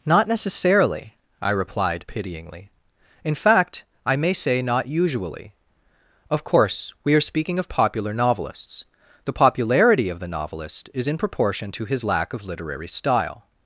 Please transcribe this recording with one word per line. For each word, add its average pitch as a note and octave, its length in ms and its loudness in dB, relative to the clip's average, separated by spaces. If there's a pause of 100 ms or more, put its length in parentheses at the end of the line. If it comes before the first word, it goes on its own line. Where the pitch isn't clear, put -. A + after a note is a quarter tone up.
"Not F3+ 240 4
necessarily," F3+ 840 2 (280)
I G2 100 0
replied F#2 560 -2
pityingly. F2 640 -10 (520)
"In D#3 120 0
fact - 480 0 (200)
I C3 120 0
may D#3+ 180 -2
say B2+ 300 0
not B2 240 -2
usually. C3+ 680 -4 (760)
Of D3+ 120 -2
course - 480 2 (120)
we D3 100 2
are D3+ 80 6
speaking D#3 380 -2
of F3+ 100 -6
popular G#2+ 420 0
novelists. A2+ 760 -2 (400)
The C#3 80 -4
popularity C3+ 760 4
of E2+ 100 -6
the F2+ 80 -6
novelist D#2 680 -6
is B2+ 120 -2
in D#3 120 -2
proportion G#2+ 540 -2
to A2+ 120 -6
his A#2 180 -4
lack F2+ 300 0
of G#2 120 -10
literary E2 420 -8
style. A2 580 -2 (200)